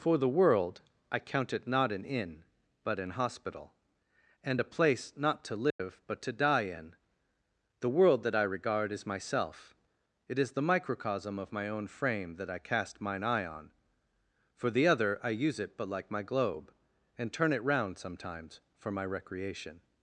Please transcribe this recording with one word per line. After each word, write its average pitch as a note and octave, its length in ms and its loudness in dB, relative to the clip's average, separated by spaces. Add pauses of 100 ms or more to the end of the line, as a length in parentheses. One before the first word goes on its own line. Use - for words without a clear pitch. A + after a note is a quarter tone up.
For E3 160 4
the C3 200 4
world, A2 440 4 (300)
I B2 80 0
count C3 340 -2
it A2 140 -4
not B2+ 240 2
an G2+ 140 -4
inn, F2+ 360 -4 (420)
but G#2+ 140 0
an F#2 140 -4
hospital; F2+ 640 -6 (680)
and C3 160 0
a A#2+ 60 2
place - 540 2
not D3 260 -2
to A2+ 140 -6
live, G#2 500 -2
but G#2+ 140 -6
to C3 100 -6
die A#2+ 400 2
in. E2 240 -12 (840)
The B2 80 2
world C#3+ 340 6
that A#2 100 2
I G#2+ 100 4
regard G#2 500 0
is G#2 180 -6
myself; F#2+ 640 -4 (540)
it B2 100 -2
is C3+ 140 0
the C#3 80 -2
microcosm A#2 760 -2
of F#2+ 140 -6
my G#2 160 -4
own G#2+ 200 -4
frame G2 480 -4
that F2+ 140 -6
I F2+ 100 -6
cast - 420 -2
mine G2+ 220 -4
eye A2 220 0
on: D#2 260 -12 (840)
for A#2+ 160 -2
the C3 160 4
other, A2 340 2
I A#2+ 100 -2
use B2 280 0
it G2 160 -6
but G2+ 140 -6
like F#2+ 200 -6
my G#2 120 -2
globe, G2 500 -2 (460)
and A#2+ 160 -6
turn D#3+ 180 2
it B2 100 0
round A#2+ 360 0
sometimes F2 640 -10 (160)
for - 140 -6
my G2 140 -2
recreation. F#2 760 -8 (220)